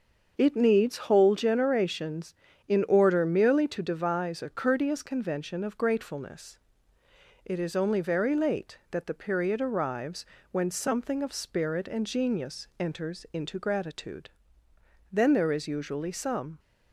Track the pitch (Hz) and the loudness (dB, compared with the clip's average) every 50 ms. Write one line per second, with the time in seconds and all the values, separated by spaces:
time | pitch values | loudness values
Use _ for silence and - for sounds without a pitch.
0 | _ _ _ _ _ _ _ - 254 285 - 220 240 226 214 196 214 247 - - | _ _ _ _ _ _ _ 2 2 2 4 4 6 6 6 6 4 2 -2 -8
1 | - - 220 196 190 196 208 202 226 226 226 240 254 269 269 233 190 175 - - | 0 4 6 8 8 8 6 4 2 0 2 2 2 2 2 2 0 -2 -2 -6
2 | 160 156 156 165 165 - _ _ _ _ _ _ _ - 202 202 - - 196 196 | -6 -6 -6 -8 -10 -12 _ _ _ _ _ _ _ 0 2 2 4 4 6 6
3 | 196 190 180 175 170 165 170 185 214 240 269 302 302 294 - - 175 175 170 160 | 6 6 6 4 2 2 4 4 4 6 4 4 2 0 -2 -6 -4 -4 -4 -2
4 | 175 175 170 175 180 175 165 - - - _ - - 254 262 254 285 277 302 285 | -2 -2 -2 -2 -4 -6 -6 -8 -10 -12 _ -2 0 0 0 2 0 -2 -2 -4
5 | - - 269 262 214 185 147 147 151 - 175 175 202 208 202 - 233 226 226 220 | -6 -6 -6 -4 -2 -4 -4 -6 -6 -6 -6 -6 -6 -6 -4 -2 0 0 0 -2
6 | - - 156 143 127 - - - - - - _ _ _ _ _ _ _ _ _ | -4 -8 -10 -10 -10 -12 -14 -18 -20 -20 -20 _ _ _ _ _ _ _ _ _
7 | _ _ _ _ _ _ _ _ _ - 185 175 175 170 - 185 190 208 214 196 | _ _ _ _ _ _ _ _ _ -6 -4 -4 -4 -2 0 0 0 2 0 0
8 | 170 180 170 180 208 262 294 294 311 302 202 113 - - - _ _ _ - 175 | 0 0 0 2 2 2 2 2 2 0 0 -2 -6 -12 -20 _ _ _ -6 -6
9 | - - 160 _ - 208 196 180 175 185 208 220 269 262 233 180 156 131 127 120 | -4 -6 -8 _ -4 -4 -2 0 0 0 -2 -2 -2 -2 -2 -2 -2 -2 -4 -6
10 | 120 151 180 - - _ - - _ _ - 185 180 180 180 - - 277 226 240 | -8 -8 -10 -12 -16 _ -20 -20 _ _ -2 -2 -2 0 -2 -2 -2 -2 -2 -2
11 | - - 277 277 277 269 - - - _ - 175 160 156 160 175 190 - - 226 | -2 -4 -4 -4 -4 -4 -6 -10 -12 _ -4 -2 -2 -2 -2 -4 -6 -4 -4 -4
12 | 220 - - 254 254 247 233 170 127 135 - - - _ _ - 180 165 151 - | -4 -2 -2 -2 0 0 0 -2 -4 -6 -10 -14 -16 _ _ -6 -6 -6 -4 -6
13 | 165 160 180 - - - - 165 151 - - 185 - 202 202 202 185 160 - - | -8 -8 -8 -10 -14 -10 -8 -8 -8 -6 -8 -6 -4 -2 -2 -2 -4 -6 -12 -12
14 | - 110 71 80 - - _ _ _ _ _ _ _ _ _ _ _ _ _ _ | -12 -12 -12 -12 -14 -18 _ _ _ _ _ _ _ _ _ _ _ _ _ _
15 | _ _ 190 202 226 277 294 220 165 160 147 151 - - 147 147 147 - 143 143 | _ _ 0 2 4 4 4 4 4 2 0 -2 -2 -4 -6 -6 -6 -6 -6 -6
16 | 156 175 180 - - 269 254 180 131 151 160 - _ _ _ _ _ _ | -6 -6 -8 -6 -6 -4 -4 -4 -6 -8 -12 -16 _ _ _ _ _ _